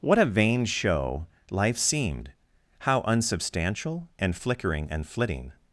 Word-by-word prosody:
What 205 - +5
a 220 - +8
vain 115 - +3
show 80 - -1 0.2
Life 105 +5 +1
seemed! 115 - +1 0.5
How 130 -2 +2
unsubstantial, 115 - -1
and 95 -2 0
flickering, 85 -7 -3
and 75 0 -5
flitting! 75 - -4
105 Hz, 125 wpm, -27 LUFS, 80-120 Hz, 0.5 s, a